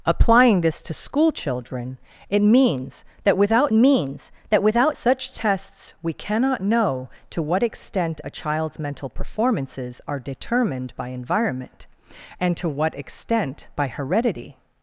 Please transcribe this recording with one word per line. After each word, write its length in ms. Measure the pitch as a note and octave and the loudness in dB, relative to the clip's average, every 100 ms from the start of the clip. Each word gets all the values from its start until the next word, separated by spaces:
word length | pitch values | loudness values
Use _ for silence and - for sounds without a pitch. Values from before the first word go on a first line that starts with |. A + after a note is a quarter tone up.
Applying 560 | - E3 - A#3 B3+ F#3+ | -2 4 6 8 6 4
this 200 | E3 - | 2 -2
to 100 | - | -6
school 380 | D#3 - C#4 D#4+ | -6 -2 2 2
children, 680 | - - B2+ A#2+ B2+ B2 C3 - - - | 2 -4 -6 -6 -8 -8 -10 -18 -20 -2
it 120 | G#3 | 2
means 600 | G#3 B3 B3+ C3 C3+ - - - | 6 6 4 0 -6 -12 -18 -2
that 140 | - F3+ | 0 2
without 360 | G3+ A3+ C#4+ | 4 4 4
means 580 | A3 C4 B3+ C#3 C#3+ - - - | 4 6 4 0 -8 -14 -20 0
that 140 | G3+ | 2
without 340 | G#3 A3+ C#4+ - | 4 2 0 2
such 380 | B3 B3+ - | 0 0 -2
tests 600 | - A3 G3 - - - _ | -4 -2 -2 -4 -12 -14 _
we 100 | E3 | -8
cannot 500 | D#3 - G#3+ C4 C4+ | -6 -4 0 0 0
know 460 | G3 A#3 F#3+ C3 C3 - - | 0 2 0 -2 -8 -16 -8
to 120 | - | -4
what 220 | D3+ F#3 | 0 0
extent 560 | A3+ - - G3 E3+ D#3+ | 0 -4 -4 -2 -2 -4
a 60 | C#3+ | -10
child's 480 | - D3+ D#3 D#3 - | -8 -4 -2 -4 -4
mental 300 | D3 C#3 C3+ | -8 -6 -6
performances 920 | - - - B3 F#3+ C3 - B2 A#2+ - | -2 0 0 0 0 -4 -8 -10 -10 -8
are 140 | C#3+ | -6
determined 720 | C3 C3+ - A#3+ A3+ C3 B2+ - | -6 -10 -2 0 0 -2 -8 -8
by 120 | B2+ | -8
environment 760 | B2+ B2 F#3 A3+ B2+ B2+ _ - _ _ - - - | -8 -2 -2 0 -4 -10 _ -20 _ _ -20 -20 -4
and 160 | F3+ E3+ | -2 0
to 100 | E3+ | -2
what 260 | C#3 D#3 - | -2 -2 -4
extent 680 | - - - A3+ D3 B2 - | -12 -12 -2 -2 -2 -8 -10
by 140 | - C#3 | -4 -4
heredity. 720 | - C3+ G3 A#3 C3 C#3+ - _ _ | -4 -2 0 0 -4 -12 -20 _ _